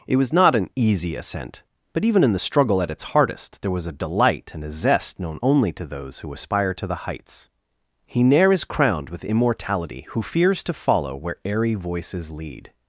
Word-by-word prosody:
It - - +2
was 130 0 +2
not 180 -7 +7
an 100 -5 0
easy 100 -9 +1
ascent, - - -4 0.3
but - - -1
even 215 -5 +5
in 115 - +4
the 95 - 0
struggle 105 -3 +3
at 85 - -2
its 80 - -9
hardest - - +1
there 100 - -1
was 90 -2 -3
a 85 - -6
delight 70 - 0
and 75 - -10
a 75 - -8
zest 80 +1 +1
known 80 -4 -7
only 130 - +3
to - - -9
those 70 -1 -9
who - - -10
aspire 100 -2 -1
to - - -7
the - - -6
heights. - - -5 0.6
"He 120 - -1
ne'er 150 +10 +6
is 190 - +2
crowned 95 - +1
With 85 +2 -11
immortality, 100 - -1
who 115 - -3
fears 175 - +1
to 175 - -2
follow 75 - 0
Where 85 +5 -7
airy 110 +3 0
voices 85 -3 -5
lead." 75 -3 -12
95 Hz, 205 wpm, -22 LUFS, 80-125 Hz, 0.6 s, not